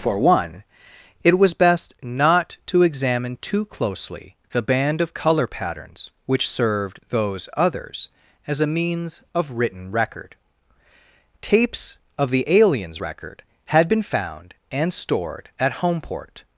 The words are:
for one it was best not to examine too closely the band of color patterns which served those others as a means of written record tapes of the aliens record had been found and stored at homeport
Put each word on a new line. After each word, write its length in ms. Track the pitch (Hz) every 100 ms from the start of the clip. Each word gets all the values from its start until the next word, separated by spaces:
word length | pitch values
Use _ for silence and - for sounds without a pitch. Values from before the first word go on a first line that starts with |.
for 160 | 120 101
one 460 | 143 160 87 85 - _ - - - _
it 140 | 170 185
was 160 | 190
best 400 | - 175 175 - _
not 560 | 123 123 151 175 165 -
to 160 | - 180
examine 560 | 175 143 131 123 123 123
too 260 | - 202
closely 680 | 214 - 110 95 - 85 82 _ _
the 120 | 123
band 360 | 110 131 143 156
of 140 | 165
color 320 | - 160 160
patterns 640 | 123 - 90 80 - - - _
which 240 | - 131 -
served 520 | - 113 104 98 - _
those 360 | 117 104 95 -
others 540 | - 175 101 - - - _ _ _ -
as 120 | 143
a 60 |
means 560 | 151 165 170 170 170 - _
of 160 | 170 147
written 400 | 117 117 92 92
record 420 | 110 110 - - - _ _ _ _ _ _ _ _ _ _
tapes 580 | - 214 233 - - - _ -
of 140 | 135
the 140 | 127 127
aliens 560 | 190 214 127 87 78
record 420 | 80 - - - _ _
had 240 | - 156 170
been 140 | 220
found 520 | 208 113 87 78 90 - _
and 220 | 135 170
stored 560 | - - 113 82 71 - -
at 140 | 131 -
homeport 640 | 175 170 - 80 71 - _